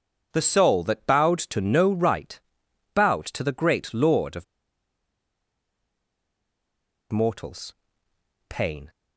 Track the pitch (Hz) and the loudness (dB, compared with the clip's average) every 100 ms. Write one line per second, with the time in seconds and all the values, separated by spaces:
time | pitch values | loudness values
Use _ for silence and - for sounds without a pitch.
0 | _ _ _ 160 - 202 170 95 85 110 | _ _ _ -2 2 4 4 4 0 -4
1 | - 139 160 175 - - 139 143 190 185 | 0 2 2 0 -2 -2 0 2 2 2
2 | 170 87 - - _ _ _ _ _ - | 0 -2 -6 -20 _ _ _ _ _ 0
3 | 202 90 - - 139 127 165 113 - 113 | 2 0 -6 -6 -6 0 0 0 -2 0
4 | 156 131 73 85 - _ _ _ _ _ | 2 2 -2 -10 -14 _ _ _ _ _
5 | _ _ _ _ _ _ _ _ _ _ | _ _ _ _ _ _ _ _ _ _
6 | _ _ _ _ _ _ _ _ _ _ | _ _ _ _ _ _ _ _ _ _
7 | _ 107 113 - - - - _ _ _ | _ 0 0 -2 -14 -14 -18 _ _ _
8 | _ _ _ _ _ - 92 76 73 _ | _ _ _ _ _ -6 -4 -6 -14 _
9 | _ | _